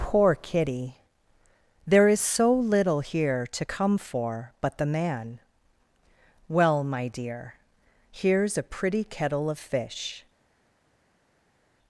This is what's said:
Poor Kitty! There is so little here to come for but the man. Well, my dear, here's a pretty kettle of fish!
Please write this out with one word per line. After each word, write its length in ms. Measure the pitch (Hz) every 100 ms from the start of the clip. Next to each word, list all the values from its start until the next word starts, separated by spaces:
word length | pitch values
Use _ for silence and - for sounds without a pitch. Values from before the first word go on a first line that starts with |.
Poor 320 | - 208 202
Kitty! 600 | 151 - 175 147 127 127 - _ _ _ _ _ _ _ _ -
There 220 | 202 208
is 100 | 208
so 320 | - - 233
little 480 | 254 233 202 185 147
here 480 | 139 165 143 127 120
to 100 | -
come 380 | 156 - 196 202
for 540 | - 127 117 113 120 _
but 160 | 139 -
the 80 | 147
man. 540 | 156 170 127 113 120 _ _ _ _ _ _ _ _ _ _ -
Well, 340 | 165 165 147
my 260 | 139 127 123
dear, 460 | 127 120 120 123 - _ _ _ _ _
here's 460 | - 190 190 208 -
a 60 |
pretty 420 | - - 190 214
kettle 460 | 208 - 147 143 156
of 80 | 151
fish! 680 | - 131 113 - - - _ _ _ _ _ _ _ _ _ _ _ _ _ _ _ _